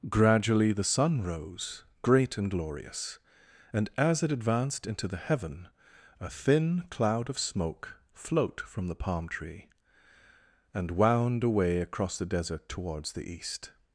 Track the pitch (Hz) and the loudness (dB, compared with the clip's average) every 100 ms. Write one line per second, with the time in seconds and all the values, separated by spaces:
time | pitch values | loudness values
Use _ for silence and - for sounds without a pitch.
0 | 123 107 110 110 107 110 110 101 98 - | 0 6 6 6 4 4 4 2 0 2
1 | 151 147 90 82 78 90 - - - _ | 2 2 -2 -6 -8 -10 -10 -12 -20 _
2 | 120 131 127 - 101 92 78 71 - - | 6 6 6 -2 0 0 -2 -8 -10 -10
3 | - - _ _ - - - 107 107 - | -10 -12 _ _ -20 -20 -4 -2 0 2
4 | 156 165 160 131 113 117 131 - - 110 | 2 2 0 0 0 0 0 -4 -8 -6
5 | 92 90 - 151 82 71 90 _ _ - | -6 -6 -2 -2 -2 -10 -16 _ _ -20
6 | - _ 90 - - 151 160 175 - - | -20 _ -12 -4 2 2 2 -2 -4 -2
7 | 110 113 120 135 - 101 82 - - - | 0 0 -4 -6 -4 -2 -2 -4 -14 -18
8 | _ - - 165 120 - - - 90 85 | _ -18 -2 0 0 -4 -10 -6 -6 -4
9 | 98 85 82 - 80 82 - _ _ _ | -4 -4 -4 -8 -10 -14 -20 _ _ _
10 | _ - - - _ _ _ 104 85 87 | _ -20 -20 -20 _ _ _ -4 -2 4
11 | 107 120 120 120 120 104 90 87 87 - | 4 6 2 2 2 4 4 2 -2 -2
12 | 95 - 92 92 85 80 - - 90 78 | -4 -2 -2 -2 -2 -6 -8 -8 -6 -8
13 | 76 87 - 85 - - - _ _ | -8 -10 -10 -10 -10 -12 -14 _ _